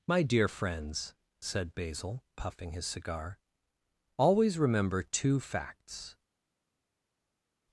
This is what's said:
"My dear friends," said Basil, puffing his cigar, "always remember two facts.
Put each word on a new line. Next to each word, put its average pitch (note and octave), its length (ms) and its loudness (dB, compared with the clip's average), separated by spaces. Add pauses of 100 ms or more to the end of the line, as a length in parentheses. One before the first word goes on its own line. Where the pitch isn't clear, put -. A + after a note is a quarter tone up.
"My F3 160 4
dear A#2 240 6
friends," D#2+ 640 -6 (260)
said F2+ 360 -6
Basil, F2+ 480 -6 (120)
puffing F2 360 -8
his E2+ 160 -8
cigar, E2 500 -8 (800)
"always F#3+ 400 4
remember G2+ 460 4
two C#3 360 2
facts. - 800 -8 (1600)